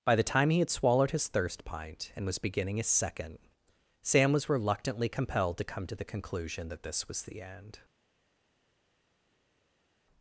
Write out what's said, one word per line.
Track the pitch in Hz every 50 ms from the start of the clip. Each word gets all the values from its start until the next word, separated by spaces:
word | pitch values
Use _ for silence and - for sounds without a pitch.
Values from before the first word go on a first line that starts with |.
| _
By | 127 117
the | 107 110
time | - - 135 143 151
he | 160 170
had | 170 -
swallowed | - - - 127 120 131 135 131
his | - 151 -
thirst | - - 107 90 87 - - -
pint | - 82 80 80 80 80 - - - -
and | - 101
was | 95 92 -
beginning | - 104 - 101 92 95 101
his | 110 113
second, | - - - - 82 - - 87 80 80 - _ _ _ _ _ _ _ _ _ _ _ _
Sam | - - - 139 135 139
was | 143 147 - -
reluctantly | 147 127 104 104 101 - - 139 107 113 117 117
compelled | - - 131 - - 117 92 87 87 -
to | 104
come | - - 101 98
to | - -
the | - -
conclusion | - - 104 - - - 90 82 80 - - 85 80
that | 82 78
this | - 80 76 - -
was | - - -
the | - - - 101
end. | 92 92 95 95 98 107 - - _ _ _ _ _ _ _ _ _ _ _ _ _ _ _ _ _ _ _ _ _ _ _ _ _ _ _ _ _ _ _ _ _ _ _ _ _ _ _ _ _ _ _ _ _ _ _ _